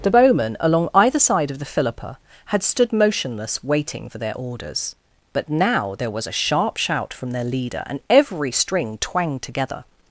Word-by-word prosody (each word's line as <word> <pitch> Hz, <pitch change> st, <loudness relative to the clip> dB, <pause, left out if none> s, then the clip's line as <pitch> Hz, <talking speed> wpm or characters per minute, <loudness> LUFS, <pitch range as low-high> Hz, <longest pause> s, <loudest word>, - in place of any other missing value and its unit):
The 200 Hz, -, +1 dB
bowmen 240 Hz, -, +5 dB
along 165 Hz, 0 st, +2 dB
either 245 Hz, +10 st, +6 dB
side 150 Hz, -, +4 dB
of 135 Hz, -, -8 dB
the 145 Hz, -, -7 dB
Philippa -, -, -4 dB, 0.3 s
had 205 Hz, -2 st, -1 dB
stood 240 Hz, +2 st, +2 dB
motionless 130 Hz, -, 0 dB
waiting 145 Hz, -3 st, -2 dB
for 115 Hz, -3 st, -13 dB
their 110 Hz, -2 st, -5 dB
orders, 125 Hz, -3 st, -6 dB, 0.4 s
but -, -, -3 dB
now 150 Hz, -, +1 dB
there 120 Hz, -3 st, -3 dB
was 110 Hz, +1 st, -5 dB
a -, -, -3 dB
sharp -, -, +1 dB
shout -, -, -2 dB
from 125 Hz, -1 st, -8 dB
their 120 Hz, -1 st, -4 dB
leader, 125 Hz, 0 st, -4 dB
and 140 Hz, -, -7 dB
every 185 Hz, -, +4 dB
string 120 Hz, -, 0 dB
twanged 160 Hz, -8 st, -2 dB
together. 135 Hz, 0 st, -6 dB
140 Hz, 180 wpm, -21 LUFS, 120-190 Hz, 0.4 s, either